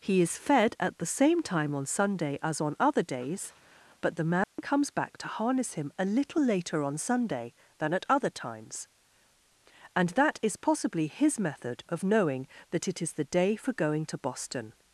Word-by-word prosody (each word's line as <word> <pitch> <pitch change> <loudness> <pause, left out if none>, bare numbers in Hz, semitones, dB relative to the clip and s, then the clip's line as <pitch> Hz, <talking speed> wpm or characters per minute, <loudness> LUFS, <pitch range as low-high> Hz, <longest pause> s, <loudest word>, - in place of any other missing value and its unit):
He 190 -3 +3
is 170 -2 +3
fed 260 -6 +5
at 180 0 -1
the 170 - -5
same 310 - +4
time 155 - -1
on 140 -1 -3
Sunday 175 -4 0
as 160 -2 -1
on 150 -2 -1
other 260 -3 +4
days, 140 +6 -6 0.5
but - - 0
the 165 - -2
man 185 - 0
comes 285 -1 +1
back - - -4
to - - -8
harness 250 +2 0
him 150 -4 -6
a 190 - +2
little 275 - +1
later 185 - +1
on 140 +2 -3
Sunday 210 - -1 0.2
than 155 +3 0
at 190 - -1
other 265 -7 +4
times, 115 -8 -9 1.1
and 180 -2 +3
that 285 - +4
is 215 -4 +1
possibly 285 - 0
his 285 - +2
method 135 - -4
of 170 +2 -4
knowing 165 -11 +2 0.2
that 170 +2 -1
it 185 - -4
is 165 - -2
the 155 - -2
day 180 +8 +2
for 260 +5 -3
going 155 -7 0
to - - -6
Boston. 120 -3 -6
180 Hz, 190 wpm, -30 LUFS, 150-235 Hz, 1.1 s, fed